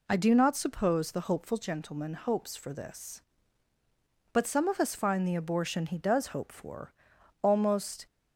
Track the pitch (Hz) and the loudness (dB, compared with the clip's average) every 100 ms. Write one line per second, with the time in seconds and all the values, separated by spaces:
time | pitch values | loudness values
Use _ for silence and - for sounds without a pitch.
0 | - 202 208 240 269 - 285 - 190 165 | 0 2 6 6 6 2 -6 0 2 2
1 | 160 185 - 170 - 226 - 156 - 143 | 0 -6 -2 -2 0 -6 -4 -8 -8 -8
2 | 151 160 - 220 - - 139 143 - - | -6 -6 -2 -2 -4 -12 -10 -10 -12 -14
3 | - - _ _ _ _ _ _ _ _ | -16 -18 _ _ _ _ _ _ _ _
4 | _ _ _ 233 233 285 349 392 302 - | _ _ _ 0 2 0 0 0 -2 0
5 | 202 190 185 175 160 170 170 175 165 170 | 0 0 0 -2 0 -2 -2 -4 -4 -2
6 | 190 254 - 143 - - 76 - - _ | 2 0 0 -8 -8 -14 -14 -12 -14 _
7 | _ _ _ _ 202 208 208 202 - - | _ _ _ _ 2 4 4 0 -2 -14
8 | - _ _ | -18 _ _